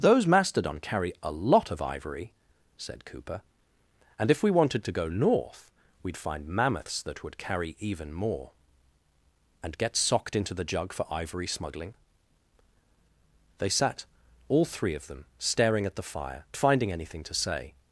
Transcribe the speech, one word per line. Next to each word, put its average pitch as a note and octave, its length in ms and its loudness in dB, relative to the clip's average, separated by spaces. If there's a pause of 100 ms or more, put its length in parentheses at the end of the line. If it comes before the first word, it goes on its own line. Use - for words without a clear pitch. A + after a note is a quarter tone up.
"Those A#3 240 8
mastodon C#3 540 4
carry F2+ 420 -2
a E2 100 -4
lot A2+ 380 4
of D#2 100 -4
ivory," C#2+ 540 -6 (420)
said - 300 -14
Cooper. - 380 -12 (720)
"And A2+ 140 4
if - 100 6
we G#3+ 80 4
wanted E3+ 340 4
to - 80 -2
go F2 160 -2
north, G#2 640 0 (320)
we'd F2 160 -6
find D2+ 300 -6
mammoths G2+ 560 0
that - 200 -8
would D#2 140 -10
carry F2 400 -4
even D#2+ 340 -6
more..." E2+ 400 -6 (1080)
"And E2 160 -6
get A#2 180 0
socked - 400 2
into G2+ 200 0
the F2+ 100 -4
jug F2+ 260 -4
for - 220 -4
ivory E2 320 -4
smuggling?" D#2 480 -8 (1700)
They G2 100 0
sat, - 360 0 (420)
all D#3 180 4
three F2+ 300 -2
of D2 100 -10
them, C#2 220 -14 (100)
staring A2 480 2
at G2 100 -4
the - 140 -8
fire, C#2 460 -8
finding B2+ 380 4
anything E2 300 -8
to F2+ 120 -10
say. D#2 380 -4 (200)